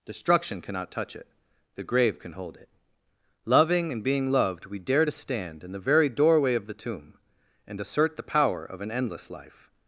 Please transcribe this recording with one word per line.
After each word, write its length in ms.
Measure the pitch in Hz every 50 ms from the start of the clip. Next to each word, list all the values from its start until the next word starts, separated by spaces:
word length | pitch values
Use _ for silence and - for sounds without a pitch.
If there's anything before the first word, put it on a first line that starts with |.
| _
Destruction 560 | - 107 - - - 175 170 - - 104 90
cannot 300 | - - 101 92 90 -
touch 240 | - 117 104 - -
it. 120 | - - _ _ _ _ _ _ _ _ _ _
The 80 | - 92
grave 360 | - 117 127 123 110 92 -
can 140 | - 87 -
hold 240 | 92 92 85 -
it. 120 | - - _ _ _ _ _ _ _ _ _ _ _ _ _ _ _ _
Loving 460 | 113 123 143 160 156 175 175 170 165
and 120 | 131 110 104
being 280 | 127 139 139 135 131
loved, 340 | 135 131 110 95 92 85 -
we 140 | 95 101 98
dare 260 | 90 - 131 147 160
to 80 | 160
stand 520 | - - - - 135 110 92 85 78 78 87
in 80 | 90
the 80 | 95 98
very 300 | 92 127 143 160 156 139
doorway 460 | 117 143 147 160 165 156 139 127 123
of 120 | 117 101
the 60 | 107 104
tomb, 420 | - - 123 107 78 71 73 - _ _ _ _ _ _ _ _ _ _
and 120 | - 107 98
assert 380 | 101 - - 147 156 156 156
the 60 | - -
power 420 | - - 151 147 113 92 82 80
of 160 | - - 90
an 100 | 101 107
endless 380 | 113 123 127 107 87 82 - -
life. 400 | 90 76 69 71 - - - _ _ _ _